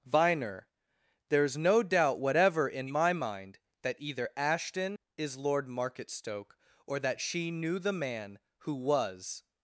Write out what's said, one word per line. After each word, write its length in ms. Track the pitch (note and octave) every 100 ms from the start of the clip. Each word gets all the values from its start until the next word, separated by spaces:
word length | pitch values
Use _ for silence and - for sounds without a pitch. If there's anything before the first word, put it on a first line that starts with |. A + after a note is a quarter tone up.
Viner, 600 | B2+ D3+ E3+ E3 A2+ F#2+ _ _ _ _ _ _ _
there's 280 | D3 C#3+ C3+
no 260 | E3 A3
doubt 360 | F#3+ F#3 D3+ B2
whatever 480 | C3+ D3 F#3+ D#3+ C#3
in 240 | C3+ C3
my 220 | D3 E3+
mind 460 | F3 A#2+ G2 F#2+ G2 _ _
that 140 | B2+ B2+
either 300 | D3 B2+ A#2+
Ashton 640 | - C#3+ E3 - F#3 F#3+ G#3 _ -
is 200 | D3+ C3
Lord 300 | C#3+ C#3+ C3
Marketstoke 920 | B2 B2+ - - - - G#2 G2+ _ _ _
or 140 | - C#3
that 220 | C3 -
she 300 | - F3 E3+
knew 280 | E3 D#3+ F#3
the 140 | F#3
man 460 | F#3+ C3+ A2+ G2+ G2+ _ _
who 140 | -
was!" 680 | C#3+ B2+ C#3+ G#2+ F#2 F#2 - _ _